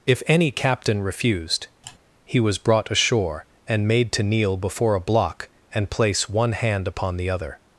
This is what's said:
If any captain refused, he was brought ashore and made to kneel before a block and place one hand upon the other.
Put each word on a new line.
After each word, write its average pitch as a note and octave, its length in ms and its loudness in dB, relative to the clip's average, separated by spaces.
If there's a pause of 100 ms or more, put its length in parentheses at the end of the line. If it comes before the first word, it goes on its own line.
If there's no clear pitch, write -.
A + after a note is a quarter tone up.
If B2+ 180 2
any E3 240 4
captain A#2+ 540 0
refused, F#2+ 640 -2 (580)
he B2+ 160 0
was G#2 180 2
brought A2 320 2
ashore F#2+ 560 0 (200)
and G#2+ 200 0
made A2+ 260 2
to A2+ 100 -2
kneel G2+ 340 2
before G#2 380 0
a F#2+ 60 0
block G2+ 480 0 (240)
and G#2 180 -4
place G#2 380 0
one A2+ 240 0
hand G2+ 360 -2
upon F#2 280 -4
the F2+ 140 -2
other. F2 300 -6 (180)